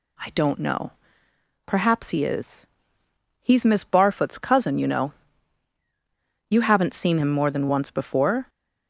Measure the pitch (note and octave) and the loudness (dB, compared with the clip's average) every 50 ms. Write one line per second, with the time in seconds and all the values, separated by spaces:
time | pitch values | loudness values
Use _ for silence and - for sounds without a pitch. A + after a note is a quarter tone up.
0 | _ _ _ - - - _ F3 D3+ C#3+ - - D3+ C#3+ - - - - _ _ | _ _ _ -18 -18 -6 _ 0 0 0 0 -2 -4 -4 -4 -4 -6 -10 _ _
1 | _ _ _ _ _ _ _ _ _ _ _ _ _ - - F#3+ F#3+ A3+ A3+ - | _ _ _ _ _ _ _ _ _ _ _ _ _ -4 -4 0 0 0 -2 -2
2 | - - - D#3+ C#3+ - - - - - - - - _ _ _ _ _ _ _ | -4 -6 -4 -4 -2 -4 -4 -6 -10 -12 -20 -20 -20 _ _ _ _ _ _ _
3 | _ _ _ _ _ _ _ _ _ - B3+ B3 - A3+ G#3+ G3 - _ - F3+ | _ _ _ _ _ _ _ _ _ 2 2 4 4 2 2 2 0 _ 4 4
4 | G3 G3+ - - D#3 - - - - - B3+ C4+ A3+ D3+ C#3 C#3+ C#3 C3+ C#3 B2+ | 4 4 2 -2 -4 -4 -4 -14 0 2 2 2 2 0 -2 -2 -2 -2 -2 -2
5 | C3 D3 - _ _ _ _ _ _ _ _ _ _ _ _ _ _ _ _ _ | -4 -6 -8 _ _ _ _ _ _ _ _ _ _ _ _ _ _ _ _ _
6 | _ _ _ _ _ _ _ _ _ _ G#3 A#3 A#3 A#3 G#3+ G3 F3+ - - - | _ _ _ _ _ _ _ _ _ _ 0 0 4 4 4 4 2 -2 -4 -4
7 | - F3 E3 D#3+ D3 C#3+ D3 C#3+ D3 D3 C#3 C#3+ C#3 C#3 C#3 C#3 C#3 - _ - | -2 0 0 2 0 0 0 0 0 -2 -2 -2 -2 0 0 -2 -2 -4 _ -8
8 | C3 - - C3+ C#3 E3 A3 C4 B3+ _ _ _ _ _ _ _ _ | -8 -2 -2 0 0 2 0 -2 -6 _ _ _ _ _ _ _ _